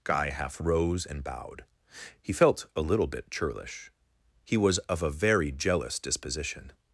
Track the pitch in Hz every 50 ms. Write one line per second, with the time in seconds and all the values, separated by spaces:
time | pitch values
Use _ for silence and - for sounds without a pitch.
0 | _ - 76 71 73 73 69 - 73 67 - - 78 82 82 82 85 85 87 90
1 | - - 73 71 67 69 65 60 - - - - - _ _ _ _ _ - -
2 | - - - _ _ - 98 - 175 147 - - - _ _ - 78 80 98 110
3 | 85 71 64 60 - _ - - - 69 55 50 - - - - - - _ _
4 | _ _ _ _ _ _ _ _ _ - 117 110 101 98 90 87 - - 92 80
5 | 85 76 71 76 104 110 110 98 78 71 69 69 - 95 90 82 60 60 - -
6 | - 69 - - - 73 67 76 76 - - - 65 71 - _ _ _